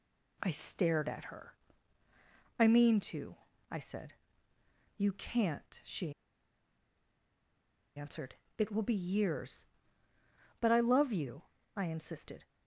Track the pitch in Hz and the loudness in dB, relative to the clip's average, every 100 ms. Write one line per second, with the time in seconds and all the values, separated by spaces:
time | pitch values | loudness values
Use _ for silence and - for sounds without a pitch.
0 | _ _ _ _ 190 - - - 170 160 | _ _ _ _ -4 -4 -10 0 2 2
1 | 143 120 - - - _ _ _ _ _ | -2 -6 -12 -14 -16 _ _ _ _ _
2 | _ _ _ - _ - 220 233 233 214 | _ _ _ -20 _ 4 6 8 6 4
3 | - 151 127 - _ _ _ 160 - - | 0 -6 -8 -12 _ _ _ -10 -8 -10
4 | 151 - _ _ _ _ _ _ _ - | -10 -18 _ _ _ _ _ _ _ -2
5 | 202 190 - 240 190 143 _ - - - | -2 -2 -4 0 0 -2 _ -20 -12 -8
6 | 160 - _ _ _ _ _ _ _ _ | -8 -8 _ _ _ _ _ _ _ _
7 | _ _ _ _ _ _ _ _ _ 147 | _ _ _ _ _ _ _ _ _ -12
8 | 143 - 131 - _ - 208 214 214 208 | -8 -8 -8 -12 _ -4 -2 0 0 0
9 | 175 196 202 143 - - - _ _ _ | 0 0 0 -2 -6 -12 -16 _ _ _
10 | _ _ _ _ - _ 226 233 233 254 | _ _ _ _ -20 _ 4 4 6 4
11 | 285 196 131 120 - _ _ - 175 160 | 4 0 -2 -8 -18 _ _ -6 -4 -4
12 | - 151 - - - _ | -8 -10 -10 -14 -16 _